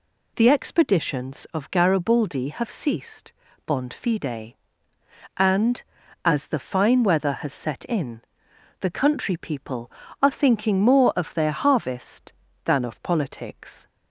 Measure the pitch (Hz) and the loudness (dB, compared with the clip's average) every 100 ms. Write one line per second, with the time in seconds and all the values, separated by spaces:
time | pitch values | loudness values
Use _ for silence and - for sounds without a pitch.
0 | _ _ _ - 233 269 - - 285 - | _ _ _ 4 4 4 0 0 2 2
1 | - 131 127 131 - 156 135 185 180 190 | 0 -6 -6 -10 -6 -8 -2 0 2 2
2 | 175 233 196 135 131 - 233 - 302 160 | 2 2 2 -2 -6 -4 -6 -2 -2 -2
3 | - - - _ _ _ - 135 127 - | -6 -18 -20 _ _ _ -4 -4 -4 -4
4 | 240 220 135 117 110 _ _ _ _ _ | -2 -2 -2 -6 -10 _ _ _ _ _
5 | _ - - - 190 190 226 240 - _ | _ -20 -20 0 2 4 2 0 -8 _
6 | _ - 170 147 - 143 - 185 208 254 | _ -2 0 0 0 -6 -2 0 2 4
7 | 220 156 147 135 143 - 156 131 - 190 | 2 2 0 -4 -6 -6 -6 -6 -6 -4
8 | 131 113 _ _ _ _ _ _ 185 - | -4 -8 _ _ _ _ _ _ -6 2
9 | 285 302 - 170 - 143 - 123 120 - | 0 2 -4 -4 -4 -8 -4 -8 -8 -18
10 | - - 285 - 277 226 226 190 214 269 | -20 0 0 4 2 4 2 2 4 6
11 | 247 - 170 - 156 143 285 262 143 123 | 4 2 -4 -2 -2 0 0 0 -2 -8
12 | - - - _ _ _ - 139 123 - | -12 -18 -20 _ _ _ 0 0 0 -8
13 | - 170 139 - 117 - - - - _ | -2 0 -2 -6 -12 -12 -20 -20 -20 _
14 | _ | _